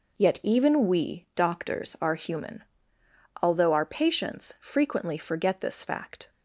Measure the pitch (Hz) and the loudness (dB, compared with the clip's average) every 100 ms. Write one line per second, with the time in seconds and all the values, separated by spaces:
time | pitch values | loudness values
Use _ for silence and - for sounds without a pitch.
0 | _ _ 185 - 208 240 285 294 202 180 | _ _ 2 2 2 4 4 4 4 2
1 | 147 175 _ - 170 170 - - - - | 0 -6 _ 0 0 0 -6 -6 -6 -4
2 | 160 160 - 160 135 - _ _ _ _ | -2 -2 -4 -8 -8 -14 _ _ _ _
3 | _ _ _ - 175 170 170 151 151 - | _ _ _ -2 0 4 4 4 0 0
4 | 330 - - - - - - 277 - - | 0 0 -4 -6 -8 -10 -4 0 0 -2
5 | 170 156 - 160 185 185 - - - - | -4 -8 -6 -2 -2 -2 -6 -6 -6 -6
6 | - - - _ | -8 -16 -18 _